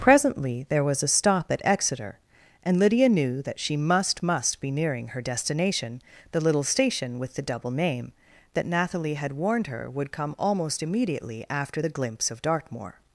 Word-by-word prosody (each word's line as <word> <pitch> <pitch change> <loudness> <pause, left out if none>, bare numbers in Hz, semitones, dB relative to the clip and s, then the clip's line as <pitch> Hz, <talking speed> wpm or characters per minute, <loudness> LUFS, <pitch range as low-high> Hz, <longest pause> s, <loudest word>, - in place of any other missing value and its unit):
Presently 200 - +5
there 150 0 +2
was 140 0 +1
a - - 0
stop 185 +3 +4
at - - 0
Exeter, 135 - +1 0.5
and 180 0 +3
Lydia 230 +6 +6
knew 140 - +2
that - - -8
she 150 - -1
must 180 +4 +2
must 170 -8 +1
be 135 - -4
nearing 140 -6 -2
her 125 0 -7
destination, 130 - -1 0.3
the 165 - 0
little 155 -3 +2
station 135 - +1
with 130 0 -7
the 145 - -5
double 125 -3 -5
name, 140 -3 -2 0.4
that - - -1
Nathalie 175 -3 -1
had 140 -1 -5
warned 210 +9 0
her 115 -4 -8
would 140 +1 -6
come 150 -1 -5
almost 175 -8 0
immediately 155 - -3
after 140 +2 -3
the 160 +2 0
glimpse 130 -8 -2
of 115 +1 -12
Dartmoor. 150 -9 -4
150 Hz, 180 wpm, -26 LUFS, 130-180 Hz, 0.5 s, Lydia